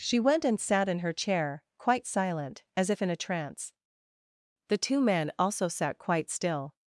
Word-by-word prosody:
She 240 - +3
went 285 +7 +4
and 235 -7 +2
sat 195 -2 +2
in 175 -1 0
her 170 -1 -2
chair, 160 -5 -1
quite 245 -2 +1
silent, 175 -9 -2
as 185 +1 +2
if 205 -1 +1
in 185 - +1
a - - -1
trance. 165 -4 -5 1.0
The 210 - +2
two 270 +7 +2
men 190 - +3
also 185 +1 +2
sat 170 - -3
quite 170 -4 -1
still. 150 -5 -2
185 Hz, 185 wpm, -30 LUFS, 165-210 Hz, 1.0 s, went